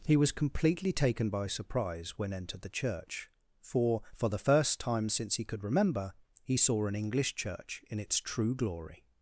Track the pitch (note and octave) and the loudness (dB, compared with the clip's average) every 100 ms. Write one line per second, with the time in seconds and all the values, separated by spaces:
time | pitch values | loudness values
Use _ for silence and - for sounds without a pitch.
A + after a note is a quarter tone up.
0 | - D3+ C#3+ - D3 - D#3+ D#3+ F#3+ - | 6 6 4 2 -2 4 2 2 -2 2
1 | C3+ A#2 A2 G2+ G2 - G2+ B2+ F#2+ E2+ | 2 4 0 0 -4 -6 -2 -2 -2 -6
2 | E2+ - G2+ F#2+ F2+ F#2+ F#2+ - C3 E2+ | -10 -6 -4 -4 -8 -10 -8 -4 -4 -4
3 | - - - _ _ _ - B2+ A#2+ A#2 | -8 -12 -12 _ _ _ -2 2 2 0
4 | - - A2+ G2+ - D3 C#3+ - - A2+ | -4 -2 -2 0 4 4 4 -2 -2 0
5 | A2 - G#2+ - A2 G#2 G2+ D3+ G#3 A#2 | 0 -2 -4 -4 -4 -6 0 2 2 0
6 | F#2+ - _ _ - B2+ - A2 G#2 G#2+ | -4 -10 _ _ -2 0 2 2 0 -2
7 | G#2+ B2 C3+ - G#2+ F2+ - - _ G#2+ | -2 0 -2 -4 -8 -8 -10 -14 _ -8
8 | G2+ - - - A2 C3 A2 E2+ D#2+ - | -2 -4 -2 0 0 0 -2 -4 -10 -16
9 | _ _ | _ _